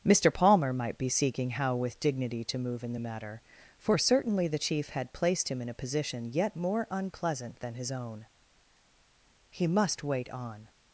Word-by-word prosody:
Mister 190 -5 +7
Palmer 180 -8 +6
might 120 -2 -3
be 130 - -2
seeking 130 -1 +1
how 130 -1 0
with 125 -1 -3
dignity 130 -5 -1
to 115 - -2
move 125 -1 -4
in 120 0 -5
the 120 - -5
matter, 110 -1 -8 0.4
for 215 - +3
certainly 220 -9 +4
the 155 -1 -1
chief 150 0 -1
had 130 -3 -5
placed 175 -2 +1
him 130 -2 -4
in 120 - -6
a 120 - -7
position 125 -2 -4
yet 180 +5 0
more 195 +7 -1
unpleasant 170 -10 -4
than 120 -1 -8
his 125 +2 -5
own! 115 -4 -8 1.2
He 175 - -1
must 195 0 +2
wait 135 -4 -3
on! 115 -4 -11
130 Hz, 180 wpm, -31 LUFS, 120-170 Hz, 1.2 s, Mister